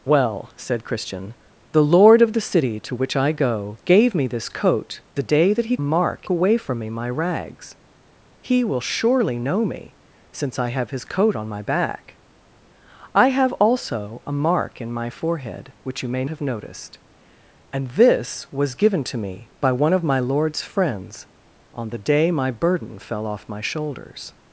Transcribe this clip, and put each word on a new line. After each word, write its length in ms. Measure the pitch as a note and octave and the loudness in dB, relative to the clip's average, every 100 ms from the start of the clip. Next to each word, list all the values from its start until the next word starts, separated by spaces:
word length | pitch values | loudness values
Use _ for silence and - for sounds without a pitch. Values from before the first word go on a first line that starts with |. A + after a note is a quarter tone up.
"Well," 460 | C3 D3 A#2+ G#2 - | 4 2 2 -2 -10
said 280 | - - A#2 | -16 -6 -6
Christian, 520 | - A2+ - F#2 G2 - _ _ _ | -4 -6 -6 -10 -10 -14 _ _ _
"the 100 | D#3 | 2
Lord 400 | D3 E3+ G#3 A3 | 6 8 10 8
of 100 | A3+ | 6
the 80 | A3 | 2
City 380 | - F3 C3 G#2+ | 0 0 0 -4
to 140 | - | -6
which 200 | A#2+ B2+ | -4 -2
I 160 | C#3 C#3 | 0 0
go 460 | D#3 C3 A2 G2+ A2 | 0 0 0 -6 -8
gave 300 | - F#3 B3 | 4 4 4
me 100 | F3+ | 0
this 240 | B2+ A#2 - | -2 -4 -6
coat 520 | - G3 B2 - - _ | -2 0 0 -4 -18 _
the 100 | - | -8
day 300 | A#2+ D3+ F3+ | 0 4 4
that 140 | G#3+ A3+ | 2 0
he 100 | B3 | -2
mark 480 | C#3+ D#3+ D3+ - - | 0 0 0 -2 -4
away 280 | F3 F#3 A#3 | 0 2 2
from 220 | - A#2 | 0 -6
me 100 | A2 | -4
my 220 | A2+ A#2+ | -4 -4
rags. 640 | B2+ F3 C#3+ E2 - - - _ _ _ _ _ _ | -2 -2 -4 -6 -12 -20 -20 _ _ _ _ _ _
He 220 | - B3 | 0 0
will 180 | A#3 B2+ | 2 -2
surely 580 | - - A3+ C4 F3+ A#2+ | -2 0 2 2 2 0
know 260 | B2 F#3 | -2 0
me, 320 | G#3 - - _ _ _ _ | -2 -4 -12 _ _ _ _
since 260 | - C#3 - | -6 -6 -2
I 120 | B2 | -4
have 220 | B2+ B2 | -2 -4
His 140 | C3 | -6
coat 300 | - - A3 | -6 0 2
on 140 | C3 A2 | 0 -6
my 140 | G#2 | -6
back. 540 | G#2 D#3 D#3 - - - _ _ _ _ _ _ - - - | -2 -2 -2 -6 -16 -20 _ _ _ _ _ _ -20 -20 -2
I 180 | F#3+ B3+ | 2 4
have 220 | C4 C4 | 4 0
also 680 | - G#3+ B3+ - A#2 G#2 A2+ | 2 2 2 -2 -6 -6 -10
a 80 | - | -6
mark 480 | C#3+ D#3 F3 - - | -2 2 0 -2 -6
in 120 | A#2 | -8
my 180 | A#2+ A#2+ | -6 -6
forehead, 600 | - E3 E3 B2 - A2+ - | -4 -4 -4 -6 -10 -14 -12
which 180 | C3 - | -10 -6
you 80 | B2 | -4
may 160 | C3 C3+ | -4 -4
have 120 | D#3 | -4
noticed, 580 | C#3+ A2+ - - - - _ _ - - _ _ _ | -4 -4 -8 -16 -18 -20 _ _ -20 -20 _ _ _
and 140 | C#3 C3 | -6 -4
this 640 | C3 B3 D#3 B2+ - - | 6 6 6 -2 -12 -8
was 240 | C3+ C#3 B2 | -2 -2 2
given 280 | G#3 F#3+ B2+ | 2 2 -2
to 120 | A#2+ | -4
me 320 | G2+ F#2+ - _ | -6 -8 -16 _
by 120 | C3+ | 0
one 220 | B2+ D3+ | 2 2
of 100 | F3+ | 2
my 160 | D#3+ C3 | 2 0
Lord's 420 | B2 C#3 D#3 D3+ | 0 0 -2 -4
friends, 640 | - - E3+ G#2 G2 - - _ _ _ _ | -6 -2 0 -2 -8 -16 -20 _ _ _ _
on 160 | - A2+ | -10 -8
the 80 | A2+ | -6
day 320 | G#2 D3 E3 | 0 2 2
my 220 | D#3+ C3 | 0 -2
burden 480 | A2+ E3+ F3+ A2 G#2+ | 0 0 0 -4 -14
fell 260 | - G#2+ A2 | -8 -4 -4
off 240 | G#2 - | -6 -8
my 120 | G#2+ | -8
shoulders. 720 | - D#3 D3+ C3 - - - _ _ | -6 -6 -6 -8 -14 -16 -18 _ _